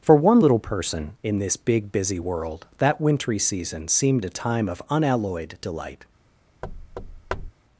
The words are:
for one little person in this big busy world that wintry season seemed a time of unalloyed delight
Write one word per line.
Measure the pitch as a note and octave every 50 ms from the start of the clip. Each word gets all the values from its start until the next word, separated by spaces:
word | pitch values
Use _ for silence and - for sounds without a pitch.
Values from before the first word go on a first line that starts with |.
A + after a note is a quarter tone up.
for | _ - D#3
one | D3 D3+ G3 A#3+
little | A#3+ F#3 C#3+ B2 A2
person | - - G#2+ F#2+ F2+ - - E2 D2+ D2+ G2 _ -
in | A2 G#2 G2
this | G2+ F#2 -
big | - _ - A2+ A2+ G#2 G2+
busy | - G#2 F#2+ G2 G2+ F2
world | E2+ F2+ F2+ E2 E2 E2 D#2 D#2+ - _ _
that | - C3+ C#3+ D#3 -
wintry | D#3 D3+ D3 C3+ - - A2+ G2+
season | - - G#2 F#2 E2+ - - D#2+ D#2
seemed | D#2+ - - C#3 C3+ C3+ B2+ F#2+
a | F2+
time | - - - A#2+ A#2 A#2 A2 F#2
of | F2 - - -
unalloyed | C#3+ D#3 D#3 C#3 B2+ A#2+ G#2 G2 F2+ E2 D#2+ D#2+ - -
delight | - G2+ E2 D#2 C#2 D2+ C2+ _ - _ _ _ _ _ _ _ _ _ _ _ - - - - - - - - - - - - - - - - - - _ _ _ _ _